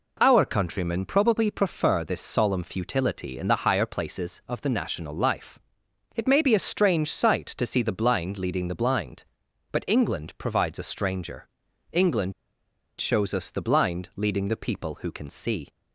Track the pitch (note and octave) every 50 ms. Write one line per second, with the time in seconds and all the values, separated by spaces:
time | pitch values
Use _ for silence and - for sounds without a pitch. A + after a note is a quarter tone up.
0 | _ _ _ - A#3 C4+ C4 G3+ C#3 - - A2 F#2 E2 - G2 F2+ E2+ E2+ F#2
1 | F#2+ - - G3 G#3 A#3 A3+ - A3+ G#3+ - - G3+ F3 - - - D3 G2+ E2+
2 | E2 - F#2 - - - - A#2+ A2 G#2 G2 F2+ F2 - - - A2 - - C3+
3 | C3 A2+ - - - C2 B1+ B1+ F2 G2+ A#2 - - G#2+ G2 F#2+ A2 - - -
4 | E2+ D#2 - - F2+ E2+ - - _ - B2 - - C#3+ B2 F#2+ D#2+ - - -
5 | E2+ D2 D2+ E2 A2+ C3 G#2 - - - - - _ _ _ _ _ _ _ _
6 | _ _ _ - A3 B3+ C4+ D4+ - C#4 A3+ F#3+ - - - - G#3 G3 F3+ D#3+
7 | D3+ - - - - A3+ E3 F2+ D2+ - - - B2 - - B2+ A2 A#2 F#2+ -
8 | A2+ A#2+ A#2+ F#2 E2+ F2+ G2+ G2+ F#2 F#2 E2+ F#2 F2+ F2 F2 F2 A2+ B2+ C3+ A2+
9 | D#2 B1 A#1+ - - _ _ _ _ _ _ _ _ _ - - - - G3+ B3+
10 | A#3+ D3 G2+ D2+ D2+ - - _ - B2 G2+ G#2 F2+ E2 - - - - - -
11 | G#2 F#2+ F#2 F#2 - - C2 C2 - _ _ _ _ _ _ _ _ _ - E3+
12 | F#3+ F3+ B2+ A2 F#2 F#2 - _ _ _ _ _ _ _ _ _ _ _ _ -
13 | - - B2 G#2+ G#2 G2 - F#2+ - - - G2 F2 A2+ C3 D#3 C3+ F#2 F2 F2
14 | F2+ - _ - G#2 G#2+ F#2 G2 G2 G2 A2 - - - G2+ - - D#2+ D2+ -
15 | - F2 - - D#2+ C#2+ - - - A#2+ A2+ E2 C#2+ - _ _ _ _